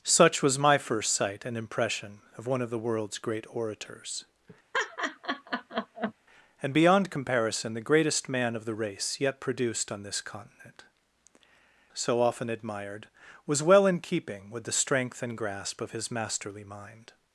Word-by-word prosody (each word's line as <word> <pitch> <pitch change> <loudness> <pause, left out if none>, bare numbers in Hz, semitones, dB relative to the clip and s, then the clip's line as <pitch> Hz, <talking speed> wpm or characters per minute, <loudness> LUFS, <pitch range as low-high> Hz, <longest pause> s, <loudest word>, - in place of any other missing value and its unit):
Such 165 -2 +8
was 140 -3 +4
my 145 0 +7
first 105 -5 0
sight 100 +3 -1
and 125 -2 -6
impression 110 -2 -3
of 115 +1 -14
one 130 -1 0
of 120 -1 -5
the 120 - -3
world's 110 -3 -3
great 110 -1 -5
orators, 110 -3 -7 2.4
and 140 - -3
beyond 180 +4 +7
comparison 120 - -1
the 115 - -6
greatest 150 +3 +3
man 120 -3 0
of 110 - -7
the 115 -1 -5
race 105 -3 -3
yet 135 -1 -1
produced 120 -3 -2
on 105 -2 -7
this 100 -1 -4
continent. - - -17 1.1
So 120 0 0
often 120 +1 +1
admired, 105 -2 -8 0.4
was 150 -1 +1
well 195 +4 +9
in 180 -2 +3
keeping 105 - -6
with 120 0 -9
the - - -7
strength 130 -3 +2
and 120 -3 -6
grasp 100 -2 -6
of 115 - -7
his 115 +1 -6
masterly 105 -2 -4
mind. 105 +3 -17
115 Hz, 150 wpm, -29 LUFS, 110-135 Hz, 2.4 s, well